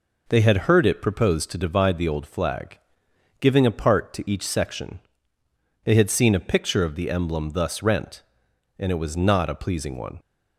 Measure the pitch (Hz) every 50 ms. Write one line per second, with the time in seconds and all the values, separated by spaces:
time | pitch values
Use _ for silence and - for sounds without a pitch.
0 | _ _ _ _ _ _ 117 117 107 113 104 92 - - 170 180 139 98 82 -
1 | - 107 98 - 120 101 85 78 - - - 85 90 85 85 101 95 95 90 80
2 | 85 80 76 73 73 - - - 90 76 64 - - - - _ _ _ _ _
3 | _ _ _ _ _ _ _ _ - 135 131 143 131 120 104 - - 131 107 85
4 | - - - - - - 101 92 - - - 110 101 - - - - - - 87
5 | _ _ _ _ _ _ _ _ _ _ _ _ _ _ _ _ _ 113 107 113
6 | 107 101 - - 127 113 101 90 - - - 185 180 - - 104 87 80 73 85
7 | 87 - 76 90 87 80 82 80 78 78 76 90 82 80 - - 98 107 107 73
8 | - - - - _ _ _ _ _ _ _ _ _ _ _ - 98 92 92 80
9 | 80 76 76 87 90 101 101 92 82 76 73 - - 104 90 78 71 73 65 62
10 | 55 - - - _ _ _ _ _ _ _